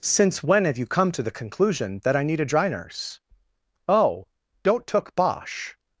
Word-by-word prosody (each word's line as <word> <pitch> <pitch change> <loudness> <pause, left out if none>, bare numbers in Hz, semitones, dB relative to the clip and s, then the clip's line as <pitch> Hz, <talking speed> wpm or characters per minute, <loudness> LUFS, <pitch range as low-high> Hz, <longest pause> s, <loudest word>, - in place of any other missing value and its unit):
"Since 195 -3 +4
when 190 +6 +4
have 145 -6 -1
you 125 - -4
come 185 +6 +2
to 155 - -4
the 110 - -4
conclusion 120 - -2
that 130 +2 +2
I 140 - +2
need 160 +2 -1
a 155 - +1
dry 150 +7 +2
nurse?" - - -8 0.7
"Oh, - - +3 0.4
don't 210 +5 +2
took 205 -2 -1
bosh!" 180 0 -2
160 Hz, 180 wpm, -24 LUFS, 135-190 Hz, 0.7 s, Since